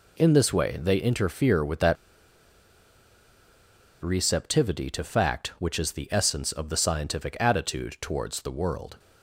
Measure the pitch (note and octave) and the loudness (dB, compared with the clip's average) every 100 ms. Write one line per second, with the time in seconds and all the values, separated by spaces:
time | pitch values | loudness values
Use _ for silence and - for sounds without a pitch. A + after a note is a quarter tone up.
0 | _ - E3 D3 - F#2 C#2 - F2 F#2+ | _ 2 6 6 6 2 0 -2 0 2
1 | G#2 B2 F#2 - C#3 F2 D2 D#2 E2+ - | 2 0 -2 2 2 4 2 2 2 2
2 | _ _ _ _ _ _ _ _ _ _ | _ _ _ _ _ _ _ _ _ _
3 | _ _ _ _ _ _ _ _ _ _ | _ _ _ _ _ _ _ _ _ _
4 | F2 F#2 - E2 - D#3 A#2 C#2+ C2+ - | -4 -2 0 -2 0 0 0 -2 -6 -8
5 | D2+ A#2+ D#2+ B1+ - - F2 - D#2+ - | -2 0 0 -2 -10 -6 -4 -2 -6 -6
6 | C#2 G2+ - D2+ C2+ - D2+ D#2 - D#2 | -4 0 0 -2 -6 -6 -6 -2 0 -2
7 | D2 D#2+ C#2+ - A#2+ F#2 - - A#1+ - | -4 -6 -8 0 0 2 -2 -6 -8 -10
8 | - D2 A1+ - C#2 C2 F2+ D#2 - - | -6 -6 -4 -8 -8 -4 -4 -4 -10 -18
9 | _ _ | _ _